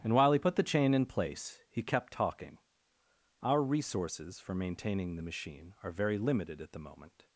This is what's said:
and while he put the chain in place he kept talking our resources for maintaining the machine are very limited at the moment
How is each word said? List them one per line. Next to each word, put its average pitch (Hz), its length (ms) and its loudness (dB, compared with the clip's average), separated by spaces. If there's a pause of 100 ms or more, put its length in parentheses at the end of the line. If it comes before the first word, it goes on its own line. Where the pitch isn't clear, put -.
and 110 120 2
while 135 160 8
he 147 80 4
put - 180 2
the - 80 4
chain 139 300 4
in 135 120 4
place - 640 -4
he 117 120 -4
kept - 320 -2
talking - 440 -4 (840)
our 143 200 2
resources 98 760 -2
for - 140 -8
maintaining 92 600 -2
the 82 60 -6
machine 82 540 -10 (100)
are 95 80 -8
very 104 260 0
limited 98 440 -2
at 78 120 -12
the 87 60 -10
moment 76 460 -18 (100)